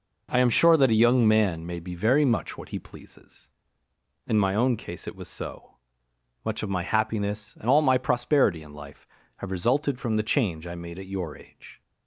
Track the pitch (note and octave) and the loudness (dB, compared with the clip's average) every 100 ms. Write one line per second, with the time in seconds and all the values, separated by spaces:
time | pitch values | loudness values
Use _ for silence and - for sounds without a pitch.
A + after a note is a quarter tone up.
0 | _ _ - B2 B2 - E3+ D#3+ C3 A2 | _ _ -2 2 2 4 4 6 4 6
1 | A#2 B2+ A2 A2 G2+ E2 E2 F2 F2 F2 | 4 6 4 4 2 -2 -6 -6 -6 -2
2 | G#2+ C#3+ C#3+ G2+ - - - G2 - D#2+ | 0 2 2 0 -2 -12 -8 -8 -8 -14
3 | - - - - - _ _ _ _ _ | -14 -20 -20 -20 -20 _ _ _ _ _
4 | _ _ - A2 F#2+ G2+ C3 A2+ - F2 | _ _ 0 2 2 2 0 0 -6 -8
5 | - F#2 F2+ - D#2+ - - _ _ _ | -8 -8 -8 -6 -6 -8 -18 _ _ _
6 | _ _ _ _ A2+ G#2+ G2 F#2+ E2+ A2 | _ _ _ _ -6 -4 -2 -2 0 -2
7 | A2 A2 G2+ G#2 - - A2+ C#3+ C#3+ B2+ | 0 -2 -2 -4 -10 -6 2 2 4 0
8 | - B2 - C#3+ A#2 E2 D2+ D2 C#2+ - | 0 -2 2 4 4 0 -10 -10 -12 -14
9 | _ _ _ _ G2 F#2 A2 C#3 - B2+ | _ _ _ _ -6 0 2 2 0 -2
10 | A#2 A2 G#2+ - G#2+ D#2+ E2 F2 E2+ E2+ | -2 -2 0 0 0 -4 -8 -8 -8 -8
11 | G2 F#2+ E2 D2 - _ - - _ _ | -6 -4 -4 -8 -16 _ -20 -20 _ _